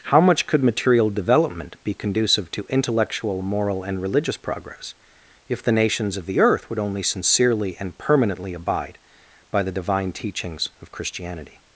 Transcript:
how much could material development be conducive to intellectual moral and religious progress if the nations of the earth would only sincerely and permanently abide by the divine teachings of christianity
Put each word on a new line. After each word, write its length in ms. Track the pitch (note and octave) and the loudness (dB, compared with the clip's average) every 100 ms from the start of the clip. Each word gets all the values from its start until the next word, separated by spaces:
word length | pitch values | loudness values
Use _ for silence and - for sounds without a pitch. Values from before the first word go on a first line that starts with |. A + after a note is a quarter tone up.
how 140 | - D3 | 4 6
much 280 | F#3 E3+ - | 6 4 2
could 160 | D3 | 2
material 460 | B2+ A2 B2+ A#2+ G#2+ | 2 2 4 4 4
development 680 | G2+ F#2 C3+ E3 F#2 - - | 0 2 2 2 -4 -10 -8
be 100 | - | -8
conducive 580 | G2+ G#2+ G2+ A2 - F2 | -4 -2 0 2 0 -2
to 140 | - - | -10 -2
intellectual 720 | C3 C3 A2+ G#2+ - A2 F#2+ | -2 0 0 0 -2 -4 -2
moral 420 | F#2+ G#2 G2+ F#2+ | -2 0 0 -2
and 180 | F#2+ F#2+ | -4 -4
religious 360 | F#2+ C3 - - | 0 0 -2 -6
progress 560 | - - - - - - _ _ _ _ _ | -6 -6 -8 -16 -18 -18 _ _ _ _ _
if 160 | A#2+ | -2
the 80 | - | 2
nations 460 | A2 A2 - G#2 F#2 | 2 2 0 -2 -4
of 80 | |
the 140 | F2 G2 | -2 2
earth 300 | A3+ E3 - | 2 2 -2
would 100 | A2 | -4
only 240 | G#2 G2 | -2 -2
sincerely 720 | F#2 G2 - - B2 A2 G2 F2 | -4 -2 0 2 4 2 -2 -4
and 180 | F#2+ - | -10 -6
permanently 560 | - D3 A2+ F#2 F#2+ | 2 4 4 0 -6
abide 440 | E2+ F2 F2 C#2+ - _ _ _ _ _ | -4 -2 -2 -4 -12 _ _ _ _ _
by 120 | G#2 | 0
the 80 | F#2+ | 0
divine 400 | F#2 F2+ G2 F#2+ | -2 0 0 0
teachings 580 | F2 G#2 - F2+ D#2 - _ | -4 -8 -6 -8 -8 -10 _
of 100 | - | -16
christianity 680 | - E2+ - F2 E2 D2 - _ | -10 -10 -8 -8 -8 -12 -20 _